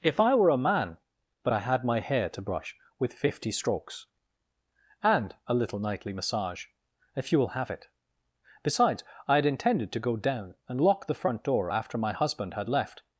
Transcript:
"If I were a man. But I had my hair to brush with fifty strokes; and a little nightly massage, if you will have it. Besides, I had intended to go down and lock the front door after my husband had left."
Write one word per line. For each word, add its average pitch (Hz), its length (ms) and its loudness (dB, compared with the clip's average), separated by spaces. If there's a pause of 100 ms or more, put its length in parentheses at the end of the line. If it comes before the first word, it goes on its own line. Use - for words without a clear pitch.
"If 156 160 2
I 233 140 6
were 214 160 6
a 143 80 4
man. 127 400 0 (460)
But 120 100 2
I 110 80 2
had 120 240 0
my 120 160 2
hair 107 300 0
to - 120 -10
brush 98 360 -6 (220)
with 127 140 -2
fifty - 380 -2
strokes; - 540 -4 (960)
and 156 320 2 (100)
a - 80 0
little 117 260 0
nightly 101 340 -4
massage, 95 540 -4 (500)
if - 160 -2
you 156 60 4
will 120 100 2
have 131 200 -6
it. - 200 -10 (720)
Besides, 151 400 0 (240)
I 139 80 4
had 147 100 2
intended 147 460 0
to 117 80 -4
go 117 160 -2
down 110 400 -4 (140)
and 127 100 -4
lock 196 280 2
the 156 60 -4
front 117 300 -2
door 104 280 0
after 107 280 -4
my 110 160 -2
husband 101 420 -4
had 104 140 -6
left." 127 340 -2 (180)